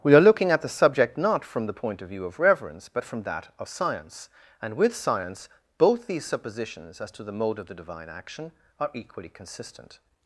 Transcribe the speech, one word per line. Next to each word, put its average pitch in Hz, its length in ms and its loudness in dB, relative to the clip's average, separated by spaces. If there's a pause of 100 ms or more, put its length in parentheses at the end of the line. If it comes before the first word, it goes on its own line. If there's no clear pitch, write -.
We 143 120 10
are 151 60 12
looking 196 280 6
at 156 140 2
the 139 60 -8
subject 139 460 2
not 175 300 0
from 113 220 -6
the 101 120 -10
point 104 220 -6
of 92 80 -14
view 95 160 -10
of 87 140 -10
reverence 139 500 2
but 123 140 -6
from 117 200 -10
that 82 260 -8 (100)
of 117 100 -10
science; 110 640 -8 (320)
and 110 160 -8
with 233 180 2
science 95 540 -4 (280)
both 233 300 4
these 165 180 -6
suppositions 110 760 -8
as 107 100 -10
to - 120 -16
the 101 100 -10
mode 107 260 -2
of 92 80 -12
the 104 60 -14
divine 82 340 -12
action 95 460 -14 (260)
are 147 140 -4
equally 101 360 -12
consistent. - 720 -18 (260)